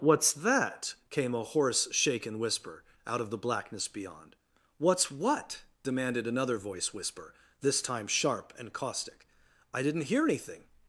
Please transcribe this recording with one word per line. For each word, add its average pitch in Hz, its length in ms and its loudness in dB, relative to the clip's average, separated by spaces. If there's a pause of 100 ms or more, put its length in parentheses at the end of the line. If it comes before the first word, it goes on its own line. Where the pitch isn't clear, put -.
"What's 151 320 6
that?" 185 600 0 (160)
came 123 240 0
a 117 80 -2
hoarse, 131 480 2
shaken 113 480 0
whisper 104 440 -4 (220)
out 117 160 -2
of 107 80 -4
the 110 80 -4
blackness 107 500 -4
beyond. 80 480 -12 (420)
"What's 180 340 4
what?" 208 520 -2 (200)
demanded 127 420 -2
another 123 320 0
voice 95 360 -6
whisper 90 400 -10 (260)
this 135 220 2
time 113 260 -4
sharp - 500 0
and 113 140 -12
caustic. - 560 -8 (460)
"I 127 80 -2
didn't 151 220 0
hear 240 200 2
anything!" 135 400 -2 (240)